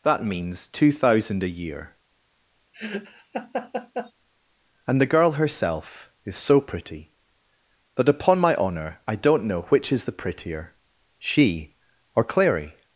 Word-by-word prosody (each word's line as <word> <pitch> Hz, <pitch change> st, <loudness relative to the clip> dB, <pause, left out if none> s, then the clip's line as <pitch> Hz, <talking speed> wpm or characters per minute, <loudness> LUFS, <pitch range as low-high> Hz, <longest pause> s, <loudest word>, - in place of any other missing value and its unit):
"That 150 Hz, -6 st, +1 dB
means 90 Hz, -3 st, -2 dB
two 150 Hz, -1 st, +3 dB
thousand 110 Hz, -8 st, +1 dB
a 90 Hz, -, -3 dB
year; 85 Hz, -3 st, -12 dB, 2.9 s
and 135 Hz, +1 st, 0 dB
the 135 Hz, +2 st, +1 dB
girl 160 Hz, +1 st, +5 dB
herself 145 Hz, -, 0 dB
is -, -, 0 dB
so 140 Hz, -1 st, +7 dB
pretty, 80 Hz, -, -9 dB, 0.8 s
that 130 Hz, +3 st, 0 dB
upon 185 Hz, +6 st, +3 dB
my 170 Hz, -2 st, +3 dB
honour 80 Hz, -3 st, -5 dB
I 110 Hz, -, -4 dB
don't 145 Hz, +8 st, +2 dB
know 90 Hz, -5 st, -4 dB
which -, -, +2 dB
is -, -, +3 dB
the -, -, -9 dB
prettier, 80 Hz, -1 st, -6 dB, 0.4 s
she 85 Hz, -, 0 dB, 0.4 s
or -, -, +3 dB
Clary. 75 Hz, +1 st, 0 dB
105 Hz, 125 wpm, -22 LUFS, -, 2.9 s, so